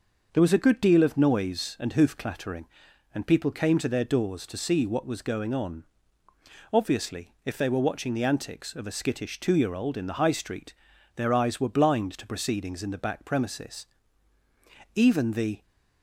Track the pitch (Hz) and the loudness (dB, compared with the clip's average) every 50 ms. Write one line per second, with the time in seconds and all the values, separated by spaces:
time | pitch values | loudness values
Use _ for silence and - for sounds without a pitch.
0 | _ _ _ _ _ _ - 160 170 170 185 196 - 262 254 - - 196 175 165 | _ _ _ _ _ _ 4 4 6 6 4 4 6 4 4 6 6 6 6 8
1 | 160 147 - 139 147 143 127 104 95 92 90 87 - - - - 123 117 98 156 | 6 4 4 4 4 4 4 2 0 -2 -4 -6 -8 -10 -8 -6 -6 -2 4 4
2 | 156 143 - - - 110 95 - - 101 90 82 82 _ _ - - - _ _ | 2 2 2 -6 -8 -8 -8 -8 -8 -8 -8 -8 -12 _ _ -20 -20 -20 _ _
3 | _ _ _ 107 104 - 165 160 - 143 - - 160 160 165 160 - 131 120 127 | _ _ _ -8 2 2 2 2 2 -2 -2 0 2 2 2 2 2 0 -2 -2
4 | 120 - 143 127 110 98 95 87 - - - - - - 175 165 123 - 110 127 | 0 2 0 0 0 -2 -6 -10 -12 -12 -10 -10 -2 0 0 0 0 0 -2 -4
5 | - 123 120 - - - 113 107 107 110 127 135 110 90 82 82 - _ _ _ | -4 -6 -8 -6 -4 -4 -4 -4 -4 -4 -4 -4 -4 -6 -8 -10 -14 _ _ _
6 | _ _ _ _ _ _ _ _ _ - - - - _ - 226 226 - 143 104 | _ _ _ _ _ _ _ _ _ -20 -20 -20 -10 _ 2 2 2 2 0 0
7 | - - 92 87 85 _ _ _ _ 135 - - 143 131 123 131 127 147 - - | 0 -6 -10 -12 -12 _ _ _ _ -8 -2 -2 0 0 2 2 0 0 -2 -2
8 | - 131 117 113 120 131 143 143 - - - - - - - 143 104 104 - - | -6 -4 -2 0 0 0 0 0 -2 -10 -14 -14 -14 -14 -12 -10 -10 -8 -8 -4
9 | - - 113 - 107 - - - - - 185 165 120 95 87 92 110 143 135 110 | -4 -4 -4 -4 -8 -10 -10 -4 0 2 2 2 2 0 -2 -4 -6 -6 -6 -6
10 | 92 92 95 - 151 165 143 - - - 95 - - - - _ _ _ _ _ | -6 -6 -2 0 0 0 0 -2 -6 -8 -10 -10 -12 -18 -20 _ _ _ _ _
11 | _ _ _ - 117 117 120 123 120 120 113 - 131 117 - 139 147 156 147 117 | _ _ _ -4 0 0 2 2 2 0 0 -2 -4 0 2 4 4 4 4 0
12 | 101 92 - - - - 113 101 - - 113 101 92 90 90 87 107 101 98 92 | -2 -4 -8 -12 -12 -10 -8 -6 -4 -4 -4 -4 -4 -6 -8 -8 -8 -8 -8 -6
13 | - 107 95 - _ - 143 135 123 110 - - - - - - - _ _ _ | -6 -8 -8 -8 _ -4 -2 -2 -2 -4 -8 -12 -14 -14 -16 -18 -18 _ _ _
14 | _ _ _ _ _ _ _ _ _ _ _ _ _ _ - - - _ _ 208 | _ _ _ _ _ _ _ _ _ _ _ _ _ _ -20 -20 -20 _ _ 4
15 | 233 254 214 156 120 113 107 117 113 107 104 - _ _ _ _ _ _ _ _ | 4 4 4 4 0 0 0 -2 -2 -2 -4 -6 _ _ _ _ _ _ _ _